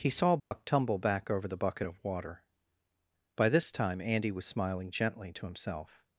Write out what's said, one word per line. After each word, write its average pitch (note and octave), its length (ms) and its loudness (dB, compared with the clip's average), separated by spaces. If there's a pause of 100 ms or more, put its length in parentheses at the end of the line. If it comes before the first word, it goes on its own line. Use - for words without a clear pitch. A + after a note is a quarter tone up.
He D3 80 0
saw F3+ 260 6
Buck - 300 -12
tumble B2 320 2
back G2 320 0
over G2 180 -2
the F#2 160 -4
bucket F#2+ 220 -2
of F2 220 -8
water. F2+ 400 -6 (920)
By A2 140 4
this E3 200 6
time F#2 300 -2
Andy A2 320 0
was F#2 140 -6
smiling F#2 460 -4
gently G#2+ 420 -4
to - 120 -12
himself. E2+ 600 -8 (120)